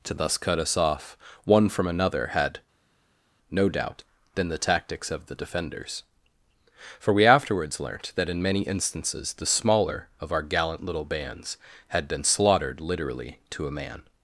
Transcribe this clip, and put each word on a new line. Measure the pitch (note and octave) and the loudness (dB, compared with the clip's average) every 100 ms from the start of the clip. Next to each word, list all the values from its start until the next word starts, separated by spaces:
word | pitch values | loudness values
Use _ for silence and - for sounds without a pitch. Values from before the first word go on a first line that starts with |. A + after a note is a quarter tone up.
To | - | -8
thus | - D#2 - | -4 -2 0
cut | - E2+ | 0 0
us | D#2 F#2 | 0 2
off | D#2+ D2 - - - - | 2 0 -8 -20 -20 -10
one | - G#2+ G#2+ | 6 6 6
from | - F#2 | 2 -2
another | E2+ F#2 C#2+ A#1+ | 2 0 0 -2
had, | E2+ C#2+ - _ _ _ _ _ _ _ _ _ | 0 -2 -4 _ _ _ _ _ _ _ _ _
no | F#2+ G2 | 0 2
doubt, | D2+ - - _ _ _ | 0 -6 -10 _ _ _
been | - F2 | -4 -2
the | D#2+ | -2
tactics | - E2+ - - - | 0 0 -2 -10 -6
of | D2+ - | -8 -8
the | C2+ | -12
defenders, | - F2 D#2+ - - - _ _ _ _ _ _ _ _ - - | -8 -6 -6 -10 -10 -12 _ _ _ _ _ _ _ _ -20 -2
for | - | 2
we | G2+ A2 | 6 8
afterwards | C3+ - G2 D2+ - | 8 6 -2 -2 -6
learnt | C2+ G1+ - - | -6 -8 -6 -4
that | F2 | -2
in | F2 | 0
many | F#2+ G2 | 0 0
instances | G2 F#2+ - D#2+ - - - | 0 -2 -4 -4 -6 -6 -8
the | - F2 | -6 -2
smaller | - A2+ G#2+ E2 B1+ - _ | 2 4 4 2 -4 -12 _
of | D#2+ | -4
our | D#2+ | -4
gallant | D2+ E2+ E2 D#2+ | 0 0 0 -4
little | F2+ D#2+ | -6 -6
bands | D2+ D#2 C#2 - - - - - _ | -4 -6 -6 -10 -14 -14 -18 -20 _
had | F2+ D2 | -4 -2
been | D#2 | -4
slaughtered | - - G#2 F#2+ C2+ B1+ | 0 4 4 4 0 -6
literally | D#2+ F2 C#2+ B1 B1 - _ | -6 -4 -4 -6 -10 -14 _
to | - D2 | -8 -6
a | |
man. | C#2+ C2+ A#2 - _ | -6 -10 -14 -18 _